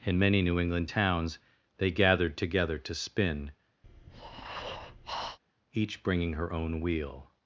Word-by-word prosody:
In 95 -2 +1
many 100 +1 +6
New 90 -1 +2
England 85 -1 0
towns 85 -6 +1 0.4
they 95 -1 +1
gathered 90 -5 +5
together 85 -5 +1
to - - -8
spin, 75 -7 -1 2.2
each 105 -1 -2
bringing 85 -3 0
her 85 +2 -4
own 80 -1 -3
wheel. 75 -6 -4
85 Hz, 120 wpm, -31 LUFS, 80-95 Hz, 2.2 s, many